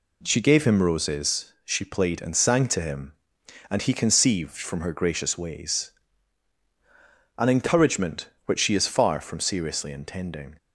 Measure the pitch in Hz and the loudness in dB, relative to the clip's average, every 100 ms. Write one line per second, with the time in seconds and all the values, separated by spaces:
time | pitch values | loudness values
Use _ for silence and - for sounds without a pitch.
0 | _ _ - 123 123 151 143 101 90 82 | _ _ -2 2 6 6 6 4 4 2
1 | - 73 73 - - _ - - 98 - | -2 -2 -2 -4 -8 _ -8 -6 -4 0
2 | 90 85 - 80 - 123 131 - 82 69 | 0 0 -4 0 2 2 2 0 -2 -6
3 | 69 _ _ _ - - - 104 - 123 | -10 _ _ _ -20 -20 -6 -2 0 0
4 | 113 - 135 98 76 - - 90 85 78 | 2 4 4 2 -4 -10 -8 -4 -4 0
5 | 90 82 - - 85 73 80 - - _ | 0 0 -4 -6 -8 -8 -6 -6 -6 _
6 | _ _ _ _ _ _ _ _ _ _ | _ _ _ _ _ _ _ _ _ _
7 | _ _ _ - 120 127 - 170 156 - | _ _ _ 0 4 4 4 4 4 4
8 | 90 - - _ - - - 98 - - | -4 -6 -16 _ -4 -2 0 0 0 2
9 | 110 73 - 82 - 95 78 - 73 71 | 2 0 -6 -6 -4 -4 -4 -6 -8 -12
10 | 73 92 92 76 69 78 _ | -10 -10 -8 -10 -14 -18 _